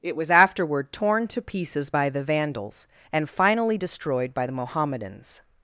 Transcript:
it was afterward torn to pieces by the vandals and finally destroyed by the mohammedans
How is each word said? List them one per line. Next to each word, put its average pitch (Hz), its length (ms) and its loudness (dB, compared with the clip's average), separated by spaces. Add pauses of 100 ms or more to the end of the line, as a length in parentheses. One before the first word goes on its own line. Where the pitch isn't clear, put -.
it 170 140 -6
was 156 160 -2
afterward 170 600 6
torn 214 360 0
to - 160 -4
pieces 160 480 -2
by 143 200 2
the 139 140 -4
vandals 143 640 -4 (240)
and 156 180 -2
finally 220 480 0
destroyed 135 600 -4
by 127 100 -2
the 127 80 -4
mohammedans 127 920 -4 (200)